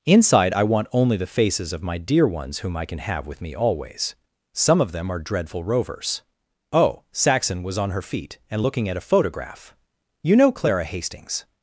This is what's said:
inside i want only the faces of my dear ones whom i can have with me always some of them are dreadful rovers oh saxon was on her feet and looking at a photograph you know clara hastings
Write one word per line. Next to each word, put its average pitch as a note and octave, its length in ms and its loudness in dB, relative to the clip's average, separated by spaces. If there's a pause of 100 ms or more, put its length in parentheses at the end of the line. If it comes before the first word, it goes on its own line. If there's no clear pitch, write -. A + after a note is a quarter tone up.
inside C#3+ 480 6
i G2+ 100 2
want G#2+ 280 0
only B2 240 2
the F2+ 120 -4
faces F#2+ 460 -2
of E2 100 -8
my F2 160 -6
dear C3+ 280 2
ones D2 320 -6
whom F2+ 160 -6
i E2 100 -6
can E2+ 140 -10
have E2+ 280 -6
with D2 120 -12
me D#2+ 160 -10
always E2 600 -4 (380)
some E3 280 2
of G2+ 100 -2
them E2+ 200 -6
are F2 80 -6
dreadful E2+ 440 -6
rovers - 600 -4 (500)
oh D3+ 380 2
saxon B2+ 500 0
was F#2 160 -6
on G2 140 -2
her F#2+ 100 -4
feet - 380 -10 (100)
and G#2+ 120 -4
looking A#2 280 -2
at F2+ 100 -4
a F2+ 40 -6
photograph - 760 -2 (480)
you F3 120 4
know C4 160 8
clara F#2+ 340 0
hastings - 600 -10 (180)